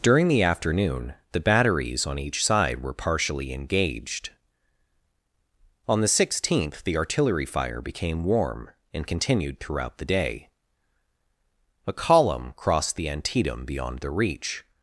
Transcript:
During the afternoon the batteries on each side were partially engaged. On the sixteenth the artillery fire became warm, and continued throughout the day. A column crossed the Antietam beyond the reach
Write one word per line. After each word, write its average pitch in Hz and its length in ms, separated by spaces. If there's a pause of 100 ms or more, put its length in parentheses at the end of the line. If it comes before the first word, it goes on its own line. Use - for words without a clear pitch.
During 151 280
the 135 120
afternoon 82 720 (180)
the 90 80
batteries 82 680
on 71 100
each 69 260
side 71 380
were 65 120
partially 69 600
engaged. 69 760 (1600)
On 110 140
the 107 60
sixteenth - 760
the 82 140
artillery 82 480
fire 62 360
became 82 420
warm, 80 480 (240)
and 78 100
continued 85 540
throughout 67 400
the - 60
day. 82 440 (1400)
A 101 60
column 80 640
crossed - 400
the 80 140
Antietam 73 560
beyond 64 340
the 69 120
reach 90 520 (200)